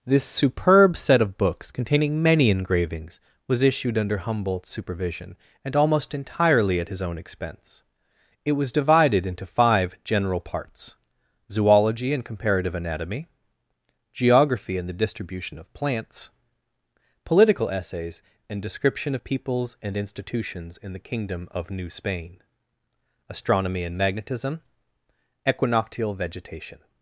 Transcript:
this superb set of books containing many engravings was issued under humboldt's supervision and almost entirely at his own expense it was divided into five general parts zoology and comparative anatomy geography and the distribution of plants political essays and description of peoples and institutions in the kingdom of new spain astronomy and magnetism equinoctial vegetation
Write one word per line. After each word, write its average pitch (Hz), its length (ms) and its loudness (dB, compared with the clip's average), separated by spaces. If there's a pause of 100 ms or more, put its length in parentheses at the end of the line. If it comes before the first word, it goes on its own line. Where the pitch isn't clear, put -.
this 139 220 2
superb 185 720 4
set 131 240 4
of 101 160 0
books - 320 0
containing 147 560 0
many 160 280 6
engravings 87 680 -2 (300)
was 127 160 2
issued 123 340 0
under 104 200 0
humboldt's 98 520 -4
supervision 92 680 -6 (280)
and 131 100 -8
almost 151 400 0
entirely 135 640 2
at 85 100 -4
his 95 140 -8
own 85 160 -6
expense - 640 -14 (640)
it 147 80 0
was 139 180 0
divided 143 560 4
into 90 180 -6
five 107 600 2
general 98 340 0
parts - 560 -10 (560)
zoology 107 640 4
and 135 120 -4
comparative 92 520 0
anatomy 85 500 -6 (880)
geography 123 680 2
and 87 100 -6
the 87 100 -10
distribution 90 600 -6
of - 140 -20
plants - 580 -6 (960)
political 196 460 4
essays 85 520 -8 (260)
and 101 140 -6
description 135 540 -4
of 127 100 -8
peoples 123 580 -4
and 98 140 -6
institutions 101 800 -8
in 98 160 -12
the - 140 -12
kingdom 95 460 -6
of 87 180 -6
new 92 180 -6
spain 87 560 -8 (880)
astronomy 92 540 -2
and 87 120 -6
magnetism 110 680 -4 (840)
equinoctial 117 680 -2
vegetation 87 680 -10 (180)